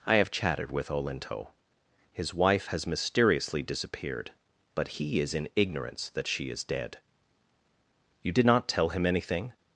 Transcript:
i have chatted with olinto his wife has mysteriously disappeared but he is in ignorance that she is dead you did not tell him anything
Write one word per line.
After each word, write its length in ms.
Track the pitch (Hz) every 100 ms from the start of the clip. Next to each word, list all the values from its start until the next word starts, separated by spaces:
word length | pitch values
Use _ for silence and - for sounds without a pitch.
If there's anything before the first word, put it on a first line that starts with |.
i 100 | -
have 160 | 110 95
chatted 400 | - 95 67 65
with 180 | 69 -
olinto 600 | 73 69 67 - 53 52 _ _ _ _ _ _
his 200 | - 85
wife 360 | 85 92 98 -
has 200 | 85 85
mysteriously 760 | 85 - - 113 73 - 76
disappeared 680 | - 71 - - 76 60 - _ _ _ _
but 120 | - 76 -
he 200 | - 73
is 140 | 73
in 160 | 78 76
ignorance 540 | - 95 73 58 55 -
that 160 | 69 67
she 220 | - 67
is 140 | 58
dead 360 | - 67 58 - _ _ _ _ _ _ _ _ _ _ _ _
you 80 | 87
did 160 | 104
not 240 | 120 120 -
tell 220 | - 82
him 160 | 92 87
anything 460 | 90 - 92 120 - _